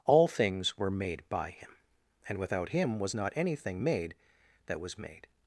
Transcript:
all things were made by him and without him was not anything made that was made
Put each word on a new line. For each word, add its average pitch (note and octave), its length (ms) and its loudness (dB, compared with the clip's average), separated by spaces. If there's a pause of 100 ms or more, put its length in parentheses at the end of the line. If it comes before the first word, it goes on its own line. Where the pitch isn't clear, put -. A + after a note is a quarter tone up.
all D#3+ 220 8
things F#2+ 500 0
were G2 140 0
made F#2+ 380 -2
by E2 200 -2
him - 200 -18 (600)
and G2+ 80 -2
without F#2 320 -2
him C#3 300 0
was G2 160 -2
not G2+ 220 -2
anything C#3+ 480 -2
made G2 320 0 (520)
that D#2+ 140 -4
was F2+ 180 -8
made D#2+ 300 -14 (180)